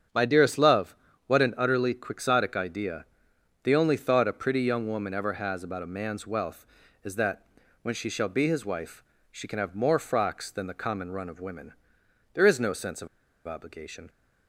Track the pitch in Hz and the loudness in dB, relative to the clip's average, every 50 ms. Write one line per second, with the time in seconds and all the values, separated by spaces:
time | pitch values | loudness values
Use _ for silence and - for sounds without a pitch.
0 | _ _ _ 120 120 120 143 151 143 131 - 135 147 151 135 104 90 - - _ | _ _ _ 0 2 6 8 8 8 6 6 6 6 6 6 6 2 -4 -12 _
1 | _ _ _ _ _ - 127 139 135 123 - - 127 127 131 127 127 123 123 123 | _ _ _ _ _ 2 4 4 4 2 2 0 0 2 2 2 2 0 -2 -4
2 | - - 110 - - 131 127 123 107 - - 98 92 90 82 101 104 95 82 78 | -8 -12 -12 -6 0 2 2 2 2 0 -2 -4 -6 -4 -6 -4 -4 -4 -6 -8
3 | - _ _ _ _ _ _ _ _ _ _ _ _ 127 139 156 160 160 143 117 | -14 _ _ _ _ _ _ _ _ _ _ _ _ 2 4 4 4 2 2 0
4 | - - 127 127 117 104 98 - - 131 131 131 123 120 120 117 113 110 110 110 | 2 2 4 4 4 2 -2 -2 -2 -2 0 0 0 0 0 -2 -2 -4 -4 -4
5 | 101 98 95 101 101 104 98 101 104 98 95 90 92 87 92 92 87 85 90 98 | -4 -4 -4 -4 -4 -4 -4 -4 -6 -6 -6 -6 -8 -8 -8 -8 -8 -8 -6 -6
6 | 107 110 107 101 - 101 107 110 92 82 76 - - _ _ _ _ _ _ _ | -6 -6 -6 -8 -8 -4 -4 -4 -4 -4 -8 -12 -20 _ _ _ _ _ _ _
7 | _ 104 95 107 113 98 - - _ _ _ _ _ _ _ _ _ 117 117 - | _ -8 -2 0 0 0 0 -4 _ _ _ _ _ _ _ _ _ -6 -6 -4
8 | - 113 - - 113 98 92 127 143 160 165 143 101 101 92 82 85 - - - | -6 -6 -2 -2 -4 -2 0 0 0 0 0 -2 -2 -6 -6 -6 -6 -10 -14 -20
9 | _ _ _ _ _ _ _ - - - - 104 101 87 87 101 120 143 165 151 | _ _ _ _ _ _ _ -14 -12 -8 -4 -4 -4 -6 -4 -2 2 2 2 2
10 | - - 127 117 104 92 - - - - _ 104 95 92 90 - - 117 107 95 | 0 0 0 2 2 0 -2 -6 -14 -10 _ -8 -8 -8 -8 -6 -6 -4 -4 -4
11 | 90 87 92 95 92 87 80 82 90 95 90 80 65 85 - _ _ _ _ _ | -6 -6 -8 -8 -8 -8 -10 -10 -10 -10 -10 -12 -16 -18 -20 _ _ _ _ _
12 | _ _ _ _ _ _ _ - 185 208 165 123 120 104 90 - - 95 78 - | _ _ _ _ _ _ _ 4 4 4 6 4 0 -2 -2 -4 -6 -8 -8 -8
13 | - - _ _ _ _ _ _ _ 82 80 - 85 80 - 82 78 76 - - | -14 -16 _ _ _ _ _ _ _ -10 -10 -10 -12 -16 -14 -14 -14 -14 -14 -16
14 | 87 82 _ _ _ _ _ _ _ | -18 -20 _ _ _ _ _ _ _